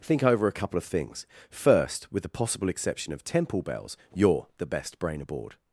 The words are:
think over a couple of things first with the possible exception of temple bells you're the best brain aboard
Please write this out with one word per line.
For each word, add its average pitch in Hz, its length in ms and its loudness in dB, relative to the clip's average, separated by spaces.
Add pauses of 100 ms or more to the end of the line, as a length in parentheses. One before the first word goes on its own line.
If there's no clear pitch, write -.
think 147 220 0
over 117 240 4
a 98 40 4
couple - 260 -4
of 85 60 -2
things 71 420 -4 (240)
first - 600 2
with 95 120 -4
the 90 60 -10
possible - 380 -2
exception - 460 -4
of 69 100 -10
temple 165 380 -2
bells 55 340 -8 (180)
you're 90 340 4 (100)
the 87 80 -6
best 73 340 -8
brain 78 220 -4
aboard 69 380 -10 (160)